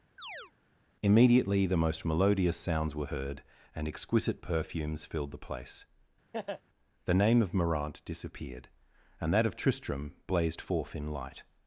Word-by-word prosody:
Immediately 105 -2 +6
the 90 0 0
most 80 0 0
melodious 90 +1 +2
sounds 80 -3 +1
were 75 -1 -4
heard, 70 -1 -6 0.3
and 75 - -5
exquisite 75 - +1
perfumes 80 -2 -3
filled 75 -3 -5
the - - -11
place; 65 +1 -6 1.2
the - - +2
name 110 +5 +5
of 100 -3 -4
Moraunt 80 -5 -1
disappeared, 65 -1 -6 0.5
and - - -2
that - - +4
of - - -2
Tristram 70 +1 -1
blazed 85 -4 0
forth - - -3
in 75 - -6
light. 70 -3 -8
80 Hz, 135 wpm, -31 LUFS, 75-95 Hz, 1.2 s, Immediately